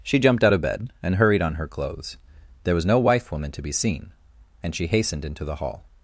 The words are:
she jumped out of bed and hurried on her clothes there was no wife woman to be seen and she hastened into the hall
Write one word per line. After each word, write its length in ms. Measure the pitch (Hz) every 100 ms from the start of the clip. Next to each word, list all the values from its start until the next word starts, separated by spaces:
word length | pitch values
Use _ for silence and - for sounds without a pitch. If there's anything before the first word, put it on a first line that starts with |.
she 160 | - 139
jumped 240 | 131 120
out 100 | 110
of 100 | 98
bed 300 | 73 52 120 _
and 140 | 85 92
hurried 260 | 110 101
on 140 | 82 80
her 120 | 78
clothes 500 | - 69 71 - - - - - -
there 100 | -
was 120 | 85 85
no 120 | 120
wife 340 | 117 123 -
woman 200 | 76 73
to 100 | 73
be 100 | 73
seen 400 | - 113 71 55 - - - - _
and 100 | 85
she 120 | - 82
hastened 380 | 110 110 78
into 200 | 73 73
the 120 | 73 73
hall 300 | 73 - - _